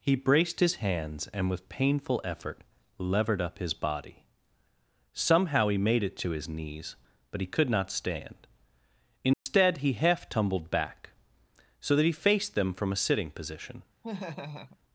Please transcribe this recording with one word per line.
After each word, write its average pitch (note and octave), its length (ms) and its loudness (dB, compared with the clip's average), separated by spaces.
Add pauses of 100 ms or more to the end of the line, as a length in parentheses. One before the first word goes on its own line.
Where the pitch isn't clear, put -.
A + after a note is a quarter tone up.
He C#3 120 4
braced D3 460 2
his F3 140 2
hands D#2+ 520 -2
and G2 200 -2
with F#2 220 -2
painful C#3 540 0
effort E2 400 -8 (340)
levered G2 420 2
up F2 200 -4
his E2+ 160 -4
body. D2+ 500 -6 (880)
Somehow D3+ 540 4
he G#2 100 2
made G#2+ 240 2
it G2 160 -4
to F2+ 140 -2
his D#2 180 -4
knees, D#2 460 -8 (340)
but - 100 -6
he F#2 80 -2
could D3 220 0
not G2 220 0
stand. - 440 -6 (880)
Instead F3+ 540 2
he C3+ 160 0
half D#3+ 340 0
tumbled F#2+ 440 0
back, D#2 400 -4 (680)
so - 160 0
that D3+ 100 4
he E3 60 4
faced - 440 0
them F#2+ 180 2
from G2 180 -2
a G2 120 -2
sitting G#2 260 0
position. - 540 -12 (1120)